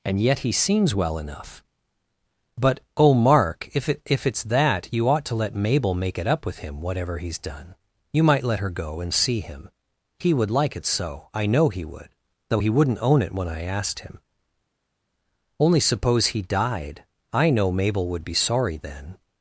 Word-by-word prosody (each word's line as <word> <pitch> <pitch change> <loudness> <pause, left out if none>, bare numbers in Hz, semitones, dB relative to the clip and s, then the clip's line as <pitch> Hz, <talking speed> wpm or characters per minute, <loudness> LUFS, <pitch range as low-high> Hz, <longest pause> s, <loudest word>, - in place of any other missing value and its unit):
And 95 0 -2
yet 130 +5 +2
he 125 -4 -2
seems 195 - +3
well 80 -5 -1
enough. 75 -1 -13 0.9
But 130 +2 +2 0.2
oh, 150 -1 +8
Mark, 135 +4 +4
if 145 0 -2
it 145 0 -2
if 140 -2 0
it's 105 +2 -2
that, 130 +7 +1
you 115 0 0
ought 145 +2 +2
to 120 - -4
let 110 -2 -3
Mabel 105 0 +1
make 95 +1 -4
it - - -4
up - - 0
with - - -7
him, 75 0 -11
whatever 90 -1 -5
he's 85 -1 -7
done. - - -13 0.4
You 155 +2 +3
might 145 -4 +5
let 115 -5 -1
her 100 0 -4
go 80 -2 -8
and 85 0 -5
see 120 0 +3
him 90 - -13 0.5
he 175 -2 +2
would 110 -7 0
like 140 +2 0
it - - -10
so, - - -3
I 110 -1 -2
know 140 +10 +4
he 90 -5 -8
would, - - -15 0.4
though 110 - +1
he 105 +1 +1
wouldn't 130 -2 +2
own 140 +3 +4
it 95 - -6
when 95 -3 -4
I 80 +1 -8
asked 95 +2 -4
him. - - -17 1.4
Only 160 +2 +5
suppose 120 -5 +3
he 110 -3 -3
died! 75 -4 -4 0.3
I 160 +3 +3
know 100 -7 +2
Mabel 95 -1 -1
would 85 -2 -6
be 85 - -9
sorry 115 -4 +1
then!' 75 +4 -14
110 Hz, 200 wpm, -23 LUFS, 90-135 Hz, 1.4 s, oh